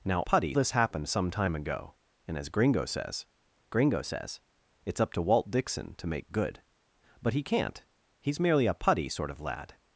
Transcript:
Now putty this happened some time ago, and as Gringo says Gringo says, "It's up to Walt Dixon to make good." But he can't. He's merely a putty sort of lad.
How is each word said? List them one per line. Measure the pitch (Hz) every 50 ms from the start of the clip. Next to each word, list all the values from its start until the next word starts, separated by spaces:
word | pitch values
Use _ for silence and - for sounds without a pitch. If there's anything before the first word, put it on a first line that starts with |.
| _
Now | 95 92 87
putty | - - - 180 90 76
this | 67 143 131 -
happened | - 127 113 - - 80 76 -
some | - 104 92 90
time | - 104 98 90 82
ago, | 76 73 73 71 - - - _ _ _ _ _ _ _
and | - 78 73
as | 71 73
Gringo | - 104 117 143 127 87 65
says | - - - - - - - - _ _ _ _ _ _ _ _
Gringo | _ - 113 135 147 113 73 -
says, | - - - - - - - _ _ _ _ _ _ _ _ _
"It's | 101 - -
up | 113 - -
to | 90
Walt | 85 90 110 120 - -
Dixon | 95 127 127 - - - - 82 80
to | - -
make | 85 80 71 - _
good." | - 107 98 69 - - _ _ _ _ _ _ _ _ _ _ _ _
But | - 117 110
he | 147
can't. | 143 - 226 240 - - - - _ _ _ _ _ _ _ _
He's | _ 139 147 151
merely | 175 175 160 143 123
a | 101 85
putty | _ - 196 170 92 73 64
sort | - - 78 71
of | 69 67
lad. | 76 73 62 - - - - _ _ _ _